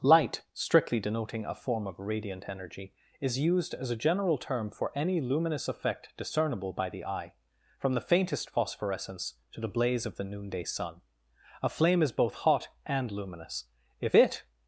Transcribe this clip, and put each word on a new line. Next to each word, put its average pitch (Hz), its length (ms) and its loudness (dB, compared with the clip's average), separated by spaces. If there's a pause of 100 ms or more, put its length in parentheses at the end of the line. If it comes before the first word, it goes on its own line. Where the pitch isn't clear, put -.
Light, 143 380 6 (100)
strictly - 480 4
denoting 110 460 -2
a 78 80 -4
form 110 320 -2
of 95 140 -6
radiant 101 500 -4
energy, 95 440 -10 (260)
is 123 180 -2
used 170 380 0
as 127 160 -4
a 120 40 0
general 170 440 2
term 113 320 -4
for - 240 -2
any 170 260 0
luminous 151 460 0
effect - 500 -4
discernible 110 560 -2
by 95 160 -2
the 92 160 -8
eye, 92 280 -6 (460)
from 131 140 0
the 123 80 0
faintest 170 480 0
phosphorescence 98 840 -4 (160)
to - 100 -10
the 110 60 -4
blaze 120 400 0
of 87 100 -6
the 98 60 -4
noonday 98 400 -6
sun. 85 380 -8 (600)
A 131 80 0
flame 175 320 4
is 143 100 4
both 117 220 2
hot - 360 2 (160)
and 131 260 -2
luminous; 95 540 -8 (340)
if - 180 4
it 220 300 6 (240)